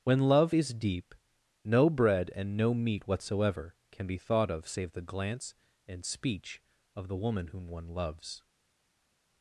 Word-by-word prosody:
When 130 0 +5
love 145 +5 +6
is 160 -6 +3
deep, 105 -6 -4 0.5
no 125 +9 +6
bread 110 - +3
and 100 +1 -5
no 115 +2 +3
meat 115 -5 -1
whatsoever 95 -3 -1 0.2
can 95 - -9
be 95 0 -4
thought 110 +3 +1
of 80 -1 -6
save 90 -3 -5
the 90 - -9
glance 95 +7 -6 0.3
and 90 -1 -12
speech - - -5 0.4
of 95 -2 -9
the 100 - -5
woman 100 -3 -3
whom 90 0 -13
one 85 -1 -11
loves." 85 -2 -7
100 Hz, 160 wpm, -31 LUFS, 90-115 Hz, 0.5 s, love